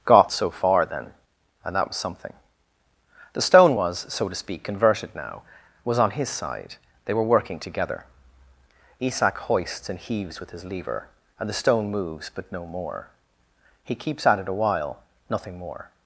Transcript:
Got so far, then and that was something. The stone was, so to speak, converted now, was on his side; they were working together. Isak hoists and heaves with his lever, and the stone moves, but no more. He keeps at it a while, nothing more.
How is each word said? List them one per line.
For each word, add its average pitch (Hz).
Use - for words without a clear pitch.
Got 104
so 95
far, 92
then 73
and 87
that 95
was -
something. -
The -
stone 175
was, 90
so 101
to 92
speak, -
converted 104
now, 60
was 120
on 107
his 139
side; 55
they -
were 110
working 90
together. 90
Isak 123
hoists -
and 92
heaves 101
with -
his 87
lever, 90
and 104
the 104
stone 110
moves, 85
but -
no 87
more. 82
He 127
keeps 143
at 104
it 98
a 95
while, 92
nothing 101
more. 87